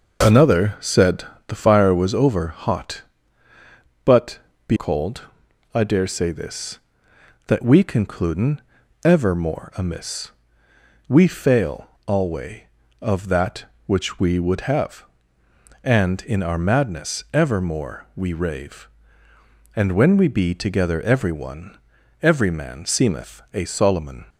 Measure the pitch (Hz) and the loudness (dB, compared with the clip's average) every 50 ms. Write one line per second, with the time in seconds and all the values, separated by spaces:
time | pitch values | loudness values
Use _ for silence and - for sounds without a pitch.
0 | _ _ _ _ - 113 107 123 160 139 92 85 98 104 98 - - - - 117 | _ _ _ _ 2 6 8 8 8 6 4 2 2 0 -4 -6 -10 0 2 4
1 | 95 92 87 - - - - _ _ - - - - 110 107 104 101 95 92 87 | 4 4 2 -2 -10 -20 -20 _ _ -12 -12 0 4 4 6 6 6 4 4 2
2 | 90 95 113 101 135 143 110 87 85 82 82 - - - 92 87 - - - - | 0 0 0 0 0 2 0 -2 -4 -6 -10 -6 -4 -4 -4 -4 -8 -14 -16 -16
3 | - _ _ _ _ _ _ _ _ _ _ - - - - _ _ _ _ _ | -18 _ _ _ _ _ _ _ _ _ _ -20 -20 -20 -20 _ _ _ _ _
4 | _ 135 123 117 - - - - _ _ _ _ _ - 117 - - - 80 73 | _ 6 6 6 4 -2 -20 -20 _ _ _ _ _ -2 -2 -2 0 -4 -4 -4
5 | 76 95 127 - - - _ _ _ _ _ _ _ _ _ 120 110 101 107 95 | -4 -6 -8 -12 -18 -20 _ _ _ _ _ _ _ _ _ -2 0 0 0 -2
6 | 92 95 - - 90 85 80 - 76 - - - - - - _ _ _ _ _ | -2 -2 -4 -4 -4 -4 -4 -8 -12 -12 -12 -12 -14 -14 -16 _ _ _ _ _
7 | _ _ _ _ _ _ _ _ _ - 131 - - 120 135 180 202 - - 123 | _ _ _ _ _ _ _ _ _ -2 -2 0 4 6 6 6 6 2 -2 -2
8 | 101 - - - 92 85 80 85 110 139 151 - _ _ _ _ _ _ _ _ | -2 -2 -4 -4 -4 -4 -2 -2 -2 -2 -4 -6 _ _ _ _ _ _ _ _
9 | _ 156 180 160 123 98 87 85 85 80 - - - - - - 92 87 82 82 | _ 4 4 4 4 0 0 0 -2 -4 -6 -8 -14 -12 -8 -6 -6 -6 -6 -8
10 | - - - - - - _ _ _ _ _ _ _ _ _ _ _ _ _ _ | -10 -12 -12 -12 -14 -16 _ _ _ _ _ _ _ _ _ _ _ _ _ _
11 | _ - 123 156 185 170 - - - 139 127 117 92 73 64 - - _ _ _ | _ 4 6 6 6 6 2 0 0 2 2 2 0 -2 -6 -10 -16 _ _ _
12 | _ - 101 98 95 87 80 71 62 - 107 - _ _ _ _ _ _ _ _ | _ -2 0 0 0 -2 -4 -8 -8 -12 -16 -18 _ _ _ _ _ _ _ _
13 | - 117 101 90 98 95 92 87 90 - - - - _ _ _ _ - 101 92 | -4 -2 -2 -2 -2 0 0 0 0 -2 -6 -14 -20 _ _ _ _ -2 -2 0
14 | - - - - 101 87 87 90 87 87 92 90 - - 135 147 90 - - - | 0 -4 -4 -2 0 0 0 0 0 -2 -2 -2 -2 -2 -2 -2 -2 -6 -10 -20
15 | - _ _ _ _ _ _ _ _ _ _ _ _ _ - _ - 135 120 107 | -20 _ _ _ _ _ _ _ _ _ _ _ _ _ -20 _ -2 0 2 2
16 | 95 90 92 92 - - 113 98 92 85 85 82 85 95 113 139 143 110 85 76 | 2 0 -2 -4 -4 -4 -2 -2 -2 -2 -2 -2 0 0 0 0 0 -2 -8 -10
17 | - - - - - _ - 147 165 143 113 95 90 85 78 78 73 62 52 - | -10 -10 -12 -12 -12 _ -2 -2 0 0 -2 -4 -2 -4 -6 -6 -8 -10 -12 -16
18 | - _ _ - 92 90 85 80 87 85 73 65 67 - - - - _ _ _ | -20 _ _ -6 -6 -6 -4 -4 -4 -4 -4 -8 -12 -16 -20 -20 -20 _ _ _
19 | _ _ _ _ _ _ _ _ _ _ _ _ _ _ _ 110 101 95 90 95 | _ _ _ _ _ _ _ _ _ _ _ _ _ _ _ -2 -2 0 2 4
20 | 127 175 202 196 190 151 117 107 92 87 87 - - 104 92 101 90 85 82 80 | 4 4 4 4 2 2 2 0 0 0 -2 -4 -6 -4 -2 -2 -2 -2 -2 -4
21 | - 101 131 131 123 87 80 73 65 65 69 78 90 101 - _ _ _ _ _ | 0 -2 -2 0 0 -6 -6 -6 -10 -12 -12 -14 -16 -20 -20 _ _ _ _ _
22 | _ _ _ _ - 156 170 139 110 92 82 78 71 62 60 69 - - - - | _ _ _ _ 0 0 2 2 0 -2 -2 -4 -8 -12 -14 -12 -8 -6 -2 0
23 | 135 113 80 60 62 - - - _ _ - 104 87 - - - 110 101 95 85 | 0 0 0 -4 -10 -16 -20 -20 _ _ -8 -8 -8 -8 -2 0 2 2 2 0
24 | 76 69 65 62 - - _ | -4 -8 -14 -16 -18 -20 _